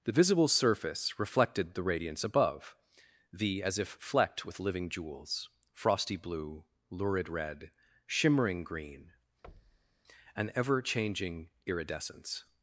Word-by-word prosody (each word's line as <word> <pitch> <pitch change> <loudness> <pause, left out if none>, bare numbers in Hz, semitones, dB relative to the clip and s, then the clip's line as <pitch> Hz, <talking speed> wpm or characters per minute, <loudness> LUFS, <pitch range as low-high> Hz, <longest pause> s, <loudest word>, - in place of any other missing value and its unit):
The - - -1
visible 175 -1 +7
surface 140 - +4
reflected 85 +3 +1
the 90 - -3
radiance 85 -4 -2
above; - - +1 0.6
the 100 -2 -2
as 95 0 0
if 105 -3 -1
flecked - - 0
with - - -11
living 90 -2 -3
jewels, 85 -2 -6 0.2
frosty 100 - +1
blue, 80 -3 -8 0.3
lurid 95 -1 -2
red, 80 -3 -7 0.3
shimmering 120 - +3
green, 75 -4 -11 1.2
an 105 +1 -3
ever 130 +1 +3
changing 95 -9 -3 0.2
iridescence. - - -5
90 Hz, 115 wpm, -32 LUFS, 80-105 Hz, 1.2 s, visible